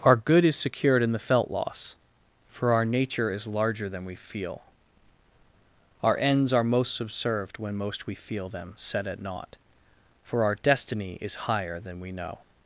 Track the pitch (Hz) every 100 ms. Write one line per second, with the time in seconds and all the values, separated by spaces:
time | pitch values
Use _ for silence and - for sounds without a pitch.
0 | 131 120 - 165 170 - 135 - 143 127
1 | 117 113 - 127 - 92 - - - -
2 | _ _ _ _ _ - 123 113 113 123
3 | 131 - 113 98 107 104 113 107 101 92
4 | 92 90 - 107 90 - _ _ _ _
5 | _ _ _ _ _ _ _ _ _ _
6 | 110 - 139 139 135 123 117 123 123 -
7 | 113 - 120 107 95 - 104 101 101 -
8 | - 95 - 107 92 95 90 92 - 104
9 | 98 95 98 92 - - _ _ _ _
10 | _ _ - 120 107 104 143 135 - 110
11 | 95 90 104 - - 107 90 85 95 90
12 | 92 92 85 90 _ _